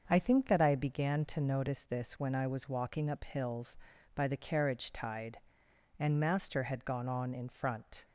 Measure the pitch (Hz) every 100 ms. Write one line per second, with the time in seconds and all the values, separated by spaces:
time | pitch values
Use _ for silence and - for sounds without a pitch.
0 | - 180 - 262 - 180 151 139 135 -
1 | 143 147 151 - 139 135 135 135 - 123
2 | 120 - 135 131 131 131 - 127 123 151
3 | 151 151 - 143 123 120 123 - - -
4 | - - 139 135 - 156 147 123 - -
5 | 113 110 113 - - _ _ _ _ -
6 | 151 147 156 190 - 143 123 127 - 123
7 | 127 127 127 127 123 - 135 113 - -
8 | -